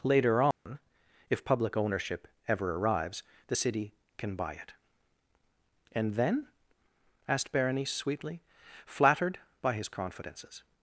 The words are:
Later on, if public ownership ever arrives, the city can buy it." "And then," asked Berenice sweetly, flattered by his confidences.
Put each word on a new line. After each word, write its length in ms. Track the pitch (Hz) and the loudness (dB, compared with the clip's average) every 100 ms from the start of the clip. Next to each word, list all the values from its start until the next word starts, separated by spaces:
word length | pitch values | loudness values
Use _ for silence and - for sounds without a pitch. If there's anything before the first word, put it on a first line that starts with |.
Later 380 | 135 135 120 113 | 4 4 6 4
on, 380 | 143 - - 139 _ _ _ _ _ | 4 2 -10 -16 _ _ _ _ _
if 160 | 127 | -4
public 320 | - 127 113 110 | 0 0 2 0
ownership 500 | 104 95 - 87 - _ - | 0 -2 -4 -8 -10 _ -2
ever 280 | 101 95 | -2 0
arrives, 480 | 85 110 92 82 - _ - - | 0 0 0 -2 -8 _ -20 -6
the 80 | |
city 420 | 123 127 107 104 _ _ - | -2 -2 -2 -6 _ _ -10
can 180 | 107 92 | -8 -4
buy 160 | 80 | -6
it." 200 | 78 - - _ _ _ _ _ _ _ _ _ _ _ | -8 -18 -20 _ _ _ _ _ _ _ _ _ _ _
"And 240 | 117 110 | -2 0
then," 320 | 104 127 262 294 _ _ _ _ _ _ _ - | 2 2 0 -4 _ _ _ _ _ _ _ -4
asked 240 | 135 - | -4 0
Berenice 420 | 143 131 135 135 | 0 0 0 -4
sweetly, 480 | - - 147 151 170 _ _ - - | -4 -4 -4 -8 -12 _ _ -20 -20
flattered 560 | - - 139 147 175 - - _ | -18 6 6 6 0 -4 -18 _
by 120 | 131 | -2
his 160 | 107 104 | -2 -6
confidences. 760 | - 92 - - 76 - - _ _ | -6 -8 -8 -14 -14 -18 -20 _ _